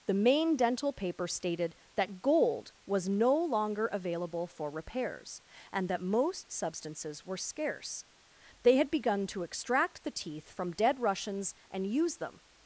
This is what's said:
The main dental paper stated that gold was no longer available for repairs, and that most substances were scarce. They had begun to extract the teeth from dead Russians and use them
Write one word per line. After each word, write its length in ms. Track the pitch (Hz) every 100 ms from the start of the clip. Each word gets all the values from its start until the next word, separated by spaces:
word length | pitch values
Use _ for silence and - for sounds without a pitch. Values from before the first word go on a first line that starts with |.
| -
The 60 |
main 420 | 196 226 294 330
dental 360 | 277 240 247 285
paper 360 | - 185 - 175
stated 480 | - 185 170 170 - -
that 260 | - 190 185
gold 520 | 262 320 196 123 - _
was 220 | - 196 180
no 280 | 202 240
longer 520 | 294 339 226 214 208 220
available 600 | 202 180 170 175 170 175
for 220 | - 151
repairs, 720 | 156 - 247 226 73 - - - - -
and 160 | 196 185
that 120 | 180
most 500 | 180 214 302 - -
substances 760 | - 170 - 156 151 156 147
were 120 | - 185
scarce. 680 | - - 302 151 - - - - - - - -
They 120 | 240 262
had 140 | 285
begun 360 | 302 220 202 196
to 160 | 202
extract 600 | 170 - - 254 339 -
the 80 | 302
teeth 400 | - 175 151 -
from 200 | - 180
dead 280 | 165 226 277
Russians 560 | 226 190 - 196 190 - -
and 180 | 190 196
use 300 | 247 339 -
them 240 | 151 - - -